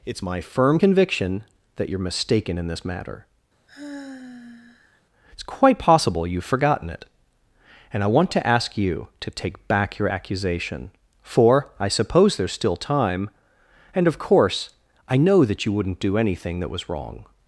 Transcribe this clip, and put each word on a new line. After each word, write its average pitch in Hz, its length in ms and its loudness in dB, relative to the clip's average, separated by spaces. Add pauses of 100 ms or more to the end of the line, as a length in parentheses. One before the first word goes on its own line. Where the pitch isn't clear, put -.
It's 113 200 -10
my 90 200 -4
firm 135 380 2
conviction 175 680 2 (320)
that - 120 -4
you're 95 100 -4
mistaken 90 600 -2
in 85 80 -6
this 82 180 -8
matter. - 420 -10 (2000)
It's - 100 -16
quite - 340 4
possible 92 480 4
you've 87 200 -4
forgotten 135 420 0
it. - 160 -12 (880)
And 101 100 -2
I 98 40 0
want 139 260 2
to - 140 -2
ask 120 320 0
you 87 300 -2 (120)
to - 100 -10
take - 380 -10
back 101 300 0
your 101 100 -2
accusation, 92 880 -6 (320)
for 127 560 4
I 101 80 -2
suppose 175 500 2
there's 92 160 -4
still 90 240 -2
time, 101 540 -2 (640)
and 180 120 4
of 160 120 0
course - 520 2 (360)
I 131 100 2
know 175 260 6
that 101 220 0
you 104 80 0
wouldn't 95 260 -2
do 101 180 0
anything 90 420 -2
that 85 120 -6
was - 160 -8
wrong." 60 380 -10 (240)